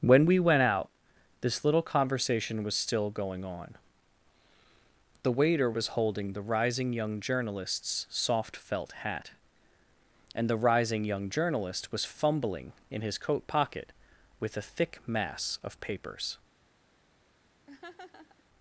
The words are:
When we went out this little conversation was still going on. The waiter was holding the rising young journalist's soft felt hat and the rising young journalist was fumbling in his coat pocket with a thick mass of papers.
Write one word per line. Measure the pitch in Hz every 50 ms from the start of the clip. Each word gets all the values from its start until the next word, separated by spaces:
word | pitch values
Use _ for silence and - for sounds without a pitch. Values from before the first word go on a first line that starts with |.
| -
When | 117 127 139 151
we | 170 185 185
went | 175 170 156 135 127
out | 117 101 90 - - _ _ _ _ _ _ _ _ _ _
this | - 123 - - -
little | 147 151 165 165
conversation | - - 147 135 131 135 123 - - 123 113 - - 113 110 104
was | 104 101
still | - - - 120 110 104 104
going | 104 107 101 95 92 92 95
on. | 92 90 87 85 82 82 - _ _ _ _ _ _ _ _ _ _ _ _ _ _ _ _ _ _ _ _ _ _ _ _ _ _ _ -
The | - 131
waiter | 120 127 147 160 170 147 131 120
was | 113 117 110 - -
holding | 120 110 110 98 107 101 98 95
the | 104
rising | 98 110 113 110 117 123 120 127 127 127
young | 120 117 107 107 107 104
journalist's | 101 - 131 127 123 107 101 98 92 - - - - - - - - _
soft | - - - - 120 113 107 - -
felt | - - - 104 95 78 - - - -
hat | 107 92 - - - - _ _ _ _ _ _ _ _ _ _ _ _ _ _ _ _ _ _ _ -
and | 113 117 113
the | 117
rising | 107 113 120 117 120 117 110 113 107 107
young | 104 101 98 98 98
journalist | - 156 165 175 156 113 98 90 92 - - -
was | - - -
fumbling | - - - - 151 151 151 127 107 90 76 64 - - - _ _
in | - 107
his | 113 107 98
coat | - - - 147 - - -
pocket | - 147 143 - - - - - - _ - _ - _ - _ _ _
with | 110 110 -
a | 104
thick | - - - - 170 - - - -
mass | - 113 110 98 76 - - - - - - -
of | 101 - _
papers. | - - 101 90 - - 50 - - - - - _ _ _ _ _ _ _ _ _ _ _ _ _ _ _ _ _ _ _ _ _ _ _ _ _ - 285 262 - 339 349 - 359 359 - - 311 _ - _ _ _ _ _